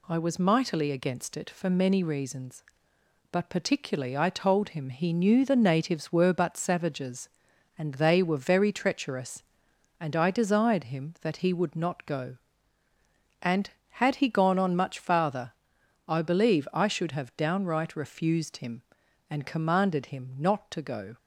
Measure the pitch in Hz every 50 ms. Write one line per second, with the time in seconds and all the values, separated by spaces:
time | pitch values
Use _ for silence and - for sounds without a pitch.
0 | _ - 165 165 160 170 160 - 180 185 214 262 254 - - 160 147 143 139 127
1 | - 143 123 131 - - - 151 - - - - - 185 180 180 185 190 196 190
2 | 180 160 151 139 139 131 - 135 127 127 - - _ - _ _ _ _ _ _
3 | _ _ _ _ _ _ - 175 165 _ - 180 - - 285 - - - 208 151
4 | 131 123 131 139 156 185 - - - 196 190 202 208 - - 156 135 131 123 127
5 | 170 170 165 170 180 202 226 254 269 - 277 247 226 185 160 160 156 - 180 151
6 | - - - 170 175 185 180 - 175 165 - - - - 180 175 170 170 139 -
7 | 139 127 123 - - _ _ _ _ _ _ _ _ _ _ - 156 151 135 131
8 | 156 160 175 185 190 165 156 135 127 - 180 190 208 208 202 - - 196 - -
9 | - - 135 127 123 - - - _ _ _ _ _ _ _ _ _ _ _ _
10 | 170 151 147 165 160 185 185 240 226 190 208 208 220 240 220 170 135 113 139 135
11 | 135 160 165 _ - 160 151 - - 185 185 170 180 151 - 165 165 175 170 -
12 | - - 147 131 127 131 127 - _ _ _ _ _ _ _ _ _ _ _ _
13 | _ _ _ _ _ _ _ _ - 175 180 196 196 - _ _ _ _ - -
14 | 233 262 277 - 277 247 - 202 190 190 185 185 190 185 180 175 185 - - -
15 | - - 175 170 165 147 131 127 120 120 _ _ _ _ _ _ _ _ _ _
16 | _ - 160 165 165 160 175 185 220 247 196 151 131 - - 156 190 214 - -
17 | 180 160 131 147 135 117 _ - 156 156 180 196 196 175 160 156 160 156 - 160
18 | 143 - - - 165 160 165 165 156 - - - - 120 117 120 _ _ _ _
19 | _ _ _ _ _ _ 151 147 139 - - 160 160 160 170 185 202 196 156 143
20 | 120 - 143 131 127 127 131 135 151 185 214 208 _ _ - 170 139 - 123 110
21 | 95 101 113 _ _